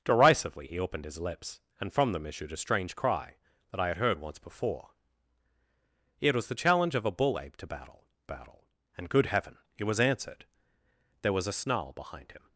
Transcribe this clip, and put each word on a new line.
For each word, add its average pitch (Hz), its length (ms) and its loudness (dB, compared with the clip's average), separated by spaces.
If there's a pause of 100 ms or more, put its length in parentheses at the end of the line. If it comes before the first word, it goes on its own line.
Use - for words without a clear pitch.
Derisively 117 640 4
he 85 120 -6
opened 82 260 -4
his 76 140 -10
lips - 420 -8 (180)
and 98 140 -6
from 131 180 4
them 78 160 -4
issued 76 240 -10
a 80 60 -8
strange 95 380 -4
cry, 95 420 -2 (340)
that 95 80 -6
I 90 80 0
had 85 100 -2
heard 104 220 0
once 76 180 -10
before. - 520 -6 (1300)
It 143 160 2
was 117 120 -2
the 127 80 -6
challenge 175 380 2
of 113 120 -2
a 107 60 2
bull 123 280 0
ape - 180 -12
to - 100 -12
battle - 380 -14 (200)
battle. - 400 -16 (300)
And 90 140 -10
good 135 160 6
Heaven! - 320 -2 (200)
It 107 60 -4
was 107 160 2
answered! - 460 0 (760)
There 101 140 2
was 95 140 2
a 98 40 -2
snarl 95 400 -2
behind - 400 -14
him. - 100 -18 (140)